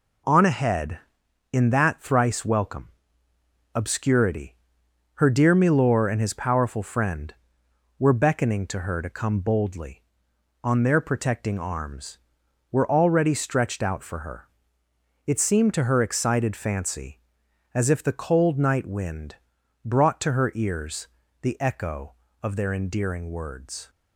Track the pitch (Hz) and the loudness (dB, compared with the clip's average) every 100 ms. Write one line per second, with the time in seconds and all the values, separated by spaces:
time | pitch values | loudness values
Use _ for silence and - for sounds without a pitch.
0 | _ _ 127 156 190 127 131 87 76 85 | _ _ 2 4 4 0 -2 -2 -4 -10
1 | _ _ _ _ _ 127 120 131 156 - | _ _ _ _ _ 0 2 4 2 0
2 | - 127 120 - 107 110 98 76 62 _ | 0 2 2 -2 0 0 -2 -8 -16 _
3 | _ _ _ _ _ _ _ 117 107 - | _ _ _ _ _ _ _ -6 -4 -2
4 | 135 127 104 76 71 _ _ _ _ _ | 2 4 2 -2 -12 _ _ _ _ _
5 | _ - 147 120 156 180 180 143 127 113 | _ 2 4 6 6 6 6 4 6 4
6 | 107 110 107 - 127 127 123 110 98 123 | 2 0 -2 -4 0 0 0 -4 -4 -2
7 | 104 78 73 _ _ _ _ _ _ _ | -2 -2 -10 _ _ _ _ _ _ _
8 | 135 120 147 156 123 101 95 98 90 87 | 2 4 2 2 0 0 -4 -6 -4 -4
9 | 82 - 113 104 98 110 104 87 71 67 | -6 -6 -2 0 0 0 0 -6 -14 -16
10 | _ _ _ _ _ _ 120 120 120 156 | _ _ _ _ _ _ -2 2 2 2
11 | - 135 139 113 110 101 87 82 76 69 | 0 -4 -2 -2 -4 -4 -4 -6 -8 -10
12 | - - _ _ _ _ _ 123 - 147 | -16 -20 _ _ _ _ _ -2 2 2
13 | 175 165 156 147 - 131 120 - 101 92 | 4 4 2 0 -2 -2 -2 -2 -4 -4
14 | - 82 76 60 _ _ _ _ _ _ | -8 -10 -10 -14 _ _ _ _ _ _
15 | _ _ - 143 - 208 226 170 123 131 | _ _ -4 -2 2 2 2 2 2 2
16 | 110 - 120 120 113 98 110 98 90 76 | 2 0 0 2 0 -2 -4 -2 -4 -8
17 | 65 - _ _ _ _ _ 127 120 151 | -12 -16 _ _ _ _ _ -2 0 0
18 | - - - 165 170 139 139 135 - 98 | 0 -6 0 2 2 2 0 0 -4 -6
19 | 90 78 76 - _ _ _ _ 117 123 | -6 -6 -12 -16 _ _ _ _ -2 2
20 | 151 - 156 127 131 113 104 82 76 - | 2 2 -2 0 -2 -2 -2 -4 -8 -12
21 | - _ _ _ 135 - 135 - 87 73 | -14 _ _ _ -6 -2 -4 -4 -8 -8
22 | 69 _ _ _ 110 101 98 95 95 104 | -12 _ _ _ -6 -2 -2 -2 -4 -2
23 | 98 87 85 85 78 65 69 - - _ | -4 -4 -8 -8 -8 -12 -14 -16 -16 _
24 | _ | _